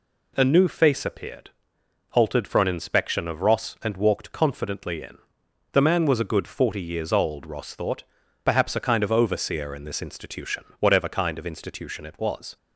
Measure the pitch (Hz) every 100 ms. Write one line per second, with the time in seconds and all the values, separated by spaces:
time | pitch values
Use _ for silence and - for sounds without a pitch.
0 | _ _ _ - 131 160 190 - 160 208
1 | - - 73 62 - _ _ _ _ _
2 | _ - 110 123 104 113 95 87 - 101
3 | - - 85 80 98 110 - - 110 95
4 | 107 104 - - 151 - 101 101 92 82
5 | 65 - _ _ _ _ _ 139 147 175
6 | 151 117 104 104 87 - 123 98 85 85
7 | 80 107 82 73 76 73 - - 90 127
8 | _ _ _ _ - 120 - 110 - 117
9 | 101 110 117 87 - 82 73 71 73 -
10 | 80 - - - 71 - _ _ 104 98
11 | 85 - 87 78 82 80 - - - -
12 | 78 - 110 - - - _